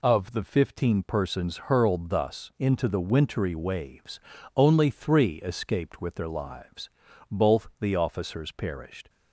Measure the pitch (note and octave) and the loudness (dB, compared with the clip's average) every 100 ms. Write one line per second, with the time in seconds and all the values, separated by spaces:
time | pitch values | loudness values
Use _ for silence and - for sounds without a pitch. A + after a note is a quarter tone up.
0 | B2+ A2 F#2+ A#2 G2 C#3+ C3+ - B2 G#2 | 4 2 2 -6 0 2 2 2 2 2
1 | - G#2+ F#2 F#2+ F2 - - B2+ A2+ F2+ | 2 -2 0 -2 -4 -6 0 2 2 0
2 | E2+ F2 C#2 - - _ C3 C3 A#2+ F#2+ | -2 -4 -4 -10 -20 _ 0 0 0 -2
3 | F2+ C3 D3 - F#2+ D#2+ E2+ F#2 C#2 C2 | 2 2 2 0 -4 -2 -4 -4 -8 -16
4 | - - - - - - C#3+ D#3+ D3+ - | -20 -20 -20 -20 -6 2 4 6 2 0
5 | - D#3 A2 D#2+ F#2 - - G2+ E2 - | 2 2 2 -2 -8 -8 -4 -4 -4 -8
6 | F2 - E2 D#2+ C#2 B1 - - - _ | -8 -6 -6 -6 -8 -14 -18 -18 -18 _
7 | _ - _ G2+ G#2+ A2 - _ G#2 F#2+ | _ -20 _ 2 4 4 0 _ -2 0
8 | E2 - E2+ E2 D#2+ - F2+ C#2 B1+ - | -2 -4 -8 -10 -12 -8 -8 -8 -14 -20
9 | - _ _ | -20 _ _